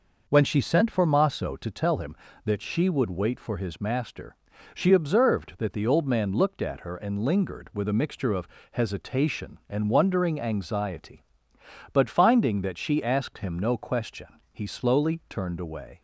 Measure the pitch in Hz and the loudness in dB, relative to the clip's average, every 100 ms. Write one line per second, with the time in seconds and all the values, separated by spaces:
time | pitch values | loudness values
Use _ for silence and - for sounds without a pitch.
0 | _ _ _ 147 143 147 - 170 220 - | _ _ _ 4 6 2 2 2 2 2
1 | 170 143 151 - 82 69 110 - 170 113 | 2 4 2 0 -6 -4 -8 -2 -2 -2
2 | 76 78 - - - 104 - - 190 151 | -4 -12 -20 -8 -2 -2 -2 0 0 2
3 | 104 87 107 127 - 95 95 - 101 123 | 0 0 -2 -2 -6 -4 -4 -4 -2 -2
4 | 117 - - _ _ - - - 175 185 | -4 -12 -16 _ _ -20 -20 -2 4 4
5 | 147 202 254 110 - - 110 107 107 156 | 4 2 4 2 -2 -6 -4 0 2 2
6 | 143 120 101 101 196 - 92 69 85 90 | 2 0 0 2 0 0 -6 -6 -10 -8
7 | 101 101 120 196 180 67 - 101 101 107 | -4 -2 0 0 0 -6 -8 -4 0 0
8 | 156 - 123 95 - - - - 113 95 | -2 -2 -2 -2 -6 -20 -8 -2 -2 -2
9 | - 127 143 - 76 - _ 104 104 127 | -4 -2 -2 -2 -10 -16 _ -4 2 4
10 | 190 180 180 151 117 107 90 104 104 80 | 4 2 0 -2 -2 -4 -2 -4 -4 -6
11 | - 78 _ _ _ _ - - - 143 | -12 -20 _ _ _ _ -20 -20 0 2
12 | 127 - 190 247 139 101 92 87 - 151 | 2 4 6 6 2 0 -2 -4 -2 -2
13 | 113 135 - - 95 85 107 123 - 123 | 0 -2 -2 -8 -6 -2 -2 -2 -2 -4
14 | 107 - 90 _ _ - 101 - 123 135 | -4 -14 -18 _ _ -10 -8 -2 2 2
15 | 156 165 _ - 90 87 85 78 60 - | 2 -4 _ -6 -4 -4 -6 -8 -12 -16